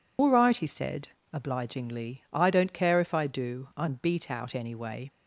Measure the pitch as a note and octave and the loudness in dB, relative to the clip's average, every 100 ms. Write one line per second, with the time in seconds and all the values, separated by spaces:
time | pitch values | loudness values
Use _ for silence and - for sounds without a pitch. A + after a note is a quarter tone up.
0 | _ - C#4+ B3 A#3+ A#3 D3+ - C3+ C#3+ | _ 2 6 6 6 2 -2 -4 -6 -6
1 | C#3 _ _ D3+ C3+ B2+ A#2+ C3 A#2+ A#2 | -10 _ _ -8 -4 -4 -4 -6 -6 -6
2 | A#2 B2+ _ D3 F3+ F#3 F#3 - F3 F3 | -8 -10 _ 2 4 6 2 2 2 4
3 | E3+ D#3+ D3 C3 A#2+ B2 C3+ - D#3 B2+ | 2 -2 -2 -2 -4 -6 -10 -6 -6 -2
4 | E3+ E3+ - B2 A#2+ B2+ A#2 A2+ A2+ A2 | -2 -2 -4 -8 -6 -6 -6 -8 -8 -8
5 | C3+ _ | -12 _